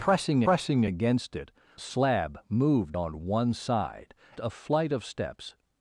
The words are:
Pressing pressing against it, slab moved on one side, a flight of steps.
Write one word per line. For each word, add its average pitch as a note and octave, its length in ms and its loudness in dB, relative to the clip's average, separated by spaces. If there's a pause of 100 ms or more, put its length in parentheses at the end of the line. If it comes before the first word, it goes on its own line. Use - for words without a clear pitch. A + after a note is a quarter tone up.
Pressing E3 420 2
pressing C3+ 440 4
against A2 520 0
it, - 160 -8 (260)
slab A2 640 0 (100)
moved A2 480 2
on D#2+ 300 -4
one A2+ 260 0
side, - 600 -4 (260)
a A2+ 100 -4
flight D3+ 420 -2
of B2 140 -4
steps. - 500 -10 (240)